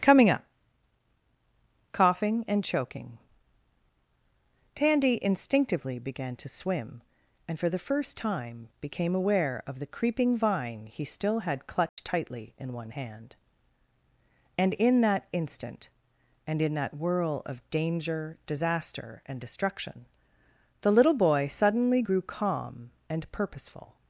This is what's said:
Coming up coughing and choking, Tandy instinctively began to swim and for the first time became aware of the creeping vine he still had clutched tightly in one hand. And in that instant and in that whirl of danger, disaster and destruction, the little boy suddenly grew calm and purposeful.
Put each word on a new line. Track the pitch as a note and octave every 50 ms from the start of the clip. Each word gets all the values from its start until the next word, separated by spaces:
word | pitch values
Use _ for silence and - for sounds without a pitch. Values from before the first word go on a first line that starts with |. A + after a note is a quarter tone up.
Coming | - C#4 C#4 C4+ A#3+ F#3+
up | B2 - - _ _ _ _ _ _ _ _ _ _ _ _ _ _ _ _ _ _ _ _ _ _ _ _ _ _ _ _ _
coughing | - - F#3+ F3+ F3+ - G#3+ G#3 A3 A#3 A3+
and | - G#3 G#3 -
choking, | - - D3+ B2+ _ - C3 B2+ A#2+ A#2 - _ _ _ _ _ _ _ _ _ _ _ _ _ _ _ _ _ _ _ _ _ _ _ _ _ _ _ _ _ _ _
Tandy | - C#4+ D4+ D#4 D4 C#4 C4 A#3+ -
instinctively | - G3 F#3+ - - - C4+ C#4 C#4 - F#3+ D3 - C3+ B2+ A#2+
began | B2 C3+ C3 - C3 B2+ B2
to | - - C3+
swim | - - - F#3 F#3 D3+ A2+ - - A#2 _ _ _ _ _ _ _ _ _
and | - E3 -
for | - E3+
the | E3+
first | F3+ - - C#4 D4 C#4+ - -
time | - - A3 G3 D3 A#2+ A#2 A#2 A#2 A#2 - _ _
became | - C#3+ - - F3 E3+ F3+
aware | F#3+ F#3 G3+ G#3 F#3+ D#3+ C#3 B2+ - -
of | - B2+
the | B2+ C#3+
creeping | _ - - A#3 A#3+ A3+ - B3 B3 B3
vine | A3 A3+ G#3+ G3+ D#3 B2 A#2+ A#2 G#2+ A2
he | A2 - - D3
still | - - - G3+ G3+ A3 A3+
had | F3 F3 C#3+ B2+ -
clutched | - - - E3+ - _ - -
tightly | - - E3+ - - B2+ A#2+ A2 - _
in | _ C3+ C3 B2
one | A#2+ A2+
hand. | A2+ A2+ C#3+ C3 A#2 G#2+ A2 A2+ A#2+ - _ _ _ _ _ _ _ _ _ _ _ _ _ _ _ _ _ _ _ _ _ _ _ _
And | - F#3 F#3+ -
in | - G#3+ B3 B3+ B3
that | A#3 G#3+ G3+ - - _
instant | - F3 D#3+ - - - - A#2+ - - - - _ _ _ _ _ _ _ _ _ _ _
and | - D#3+ D3+
in | D#3 D3+ D3+
that | D3+ C#3 - -
whirl | D3 D#3+ F3 F3+ F3+ F3 D#3+ D3 C3 -
of | - C3 B2 _ _
danger, | - D#3 D#3+ E3 E3+ E3+ D#3 E3 D#3+ D#3+ D#3 D#3 D#3+ _ _
disaster | - D3+ C#3+ E3 E3 E3+ E3 - - - - - A2+ A2+ - _
and | - C3+ B2
destruction, | B2 A#2+ - - G3 G3 - - - - A#2+ A#2+ A#2+ _ _ _ _ _ _ _ _ _ _ _ _ _ _ _
the | - G#3
little | G#3 A3+ B3+ D#4+ D#4+
boy | A#3+ G3 D#3+ D3 C#3 C#3 C#3+
suddenly | - - G#3 G#3 G#3 A#3+ B3 B3 B3+ B3+
grew | A#3 G#3+ F#3+ F#3+
calm | F3+ - - - G#3 G3+ D#3+ B2+ A#2+ A#2+ A#2 A#2+ A#2 A#2+ _ _ _ _
and | D#3+ E3 - -
purposeful. | - - G2+ - - - - - - - - - _ _ _